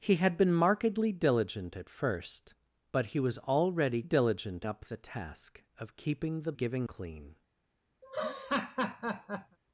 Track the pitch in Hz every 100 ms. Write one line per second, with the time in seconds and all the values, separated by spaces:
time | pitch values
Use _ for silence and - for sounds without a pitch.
0 | - 175 185 170 185 170 175 208 226 208
1 | 220 180 156 120 101 107 90 98 87 -
2 | 135 87 - - - _ _ _ _ 135
3 | 107 147 127 120 - 139 180 170 139 120
4 | 139 160 120 95 107 90 107 104 - 110
5 | - 120 82 - - - _ - 113 -
6 | 151 143 160 160 156 143 120 127 123 -
7 | 87 78 73 80 _ _ _ _ _ _
8 | 523 539 622 523 523 554 - - 233 -
9 | 233 196 - 202 - _ _